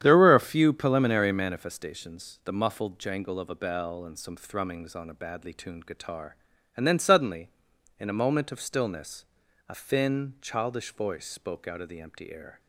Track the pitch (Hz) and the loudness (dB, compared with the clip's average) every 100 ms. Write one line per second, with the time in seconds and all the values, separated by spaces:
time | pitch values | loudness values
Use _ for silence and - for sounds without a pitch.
0 | 143 165 185 131 - 151 156 143 139 131 | 10 10 12 10 6 4 4 4 2 4
1 | 127 110 101 98 95 87 87 - 82 - | 4 4 4 2 -2 -4 -10 -10 -10 -10
2 | 85 82 - - - 98 110 - 110 92 | -14 -14 -16 -12 -6 0 0 -2 -8 -6
3 | 104 98 98 92 90 85 95 87 85 87 | -6 -6 -6 -6 -8 -6 -4 -4 -6 -8
4 | 87 78 - 85 - 104 92 85 85 87 | -12 -12 -12 -14 -8 -6 -6 -6 -12 -12
5 | 82 80 82 87 87 - 98 85 - 87 | -12 -12 -12 -10 -12 -12 -12 -14 -14 -14
6 | - 82 78 - _ _ _ - 139 170 | -10 -10 -12 -18 _ _ _ -2 0 2
7 | - 185 127 82 85 _ _ _ _ _ | 6 4 4 -8 -14 _ _ _ _ _
8 | 101 104 127 147 147 123 - 135 113 82 | -6 0 0 0 -4 -10 -6 -4 -2 -6
9 | 73 - _ _ _ _ - - - 135 | -12 -18 _ _ _ _ -16 -16 -2 0
10 | 135 139 139 131 - 117 120 120 - - | 2 -2 -4 -12 -6 -4 -2 -4 -8 -4
11 | 104 78 - - - 85 - 85 87 85 | -4 -4 -10 -10 -8 -8 -8 -10 -10 -12
12 | 80 - 82 80 76 - | -14 -16 -14 -14 -16 -20